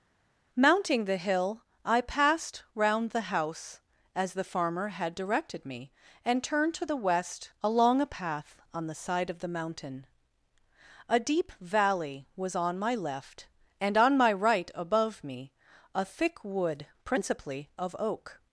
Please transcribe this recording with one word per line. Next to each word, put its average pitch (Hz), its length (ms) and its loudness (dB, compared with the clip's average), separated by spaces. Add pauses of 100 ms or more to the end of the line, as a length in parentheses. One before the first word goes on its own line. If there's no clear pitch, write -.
(560)
Mounting 285 500 4
the 190 120 0
hill, 185 440 0 (240)
I 233 160 4
passed 294 600 0 (120)
round 214 360 2
the 202 200 -2
house, 160 480 -4 (340)
as 185 200 -2
the 190 100 -4
farmer 175 460 -2
had 170 260 -6
directed 196 480 -4
me, 131 280 -12 (340)
and 247 180 2
turned 311 300 2
to - 100 -6
the 302 120 -2
west 180 580 -2 (100)
along 233 380 4
a 285 40 2
path 160 540 -8 (140)
on 165 120 -4
the 156 80 -6
side 180 360 -2
of 170 80 -8
the 180 100 -6
mountain. 160 580 -8 (1000)
A 240 120 4
deep 302 420 0
valley 175 760 0
was 185 180 -4
on 180 240 0
my 220 160 -2
left, 147 540 -8 (320)
and 202 160 0
on 262 220 6
my 240 120 6
right 202 440 2
above 208 500 0
me 135 300 -12 (400)
a 190 100 0
thick - 400 -4
wood, 175 420 -2 (200)
principally 147 720 -4
of 180 220 -6
oak. - 420 -4 (120)